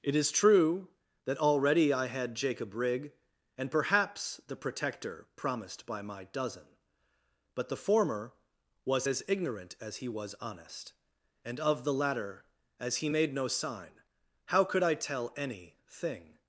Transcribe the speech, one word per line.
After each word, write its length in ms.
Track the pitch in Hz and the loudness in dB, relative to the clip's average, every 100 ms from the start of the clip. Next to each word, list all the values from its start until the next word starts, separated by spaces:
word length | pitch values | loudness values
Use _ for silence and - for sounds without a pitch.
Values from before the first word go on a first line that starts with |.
It 120 | 143 | 2
is 160 | 147 147 | 2 2
true 560 | - 208 202 160 185 185 _ _ _ | 4 8 8 6 2 -6 _ _ _
that 120 | - 139 | -6 2
already 560 | 151 143 143 160 151 | 4 6 6 6 6
I 140 | 131 127 | 4 0
had 280 | 131 123 | -2 -4
Jacob 380 | 113 135 120 107 | -2 -2 -2 -6
Rigg, 380 | 107 123 127 147 _ _ _ _ - | -2 0 0 -4 _ _ _ _ -8
and 120 | 131 | 0
perhaps 720 | 156 - 202 196 - - - - | 0 4 2 2 -6 -10 -12 -12
the 80 | |
protector 720 | 131 135 - 147 - 110 80 - | -6 -6 -2 -4 -4 -8 -8 -16
promised 500 | - 143 123 95 - | -6 -4 -4 -6 -12
by 160 | - 104 | -8 -8
my 220 | 104 98 | -8 -12
dozen; 400 | 95 135 127 95 - _ _ _ _ _ _ _ _ | -10 -4 -4 -6 -18 _ _ _ _ _ _ _ _
but 160 | - 123 | -6 -4
the 80 | 127 | -4
former 560 | - 220 175 107 117 _ _ _ _ _ - | 2 4 4 -2 -8 _ _ _ _ _ -2
was 220 | 135 | 0
as 180 | 139 127 - | 0 -4 -2
ignorant 480 | 202 165 104 90 - | -2 -2 -4 -10 -12
as 160 | 110 - | -10 -8
he 100 | 127 | -6
was 280 | 107 104 - | -6 -8 -8
honest, 540 | 120 90 82 - - _ _ _ _ _ | -8 -8 -14 -16 -16 _ _ _ _ _
and 160 | 120 123 | -10 -2
of 240 | 151 143 | 0 0
the 100 | 131 | 0
latter, 520 | 135 143 127 101 95 _ _ _ _ | 0 0 -2 -4 -10 _ _ _ _
as 180 | 123 - | -6 -2
he 120 | 151 | 0
made 260 | 156 156 | 2 0
no 140 | 135 127 | 0 -2
sign, 440 | - 151 107 82 - _ _ _ _ - | -2 -4 -8 -12 -20 _ _ _ _ 0
how 180 | 185 | 2
could 180 | 185 185 | 4 4
I 120 | 175 | 2
tell 380 | 156 - 135 120 - | 2 -2 -4 -4 -4
any 400 | 139 101 85 _ _ | -6 -6 -14 _ _
thing? 520 | - 170 92 80 - | -8 -6 -6 -14 -20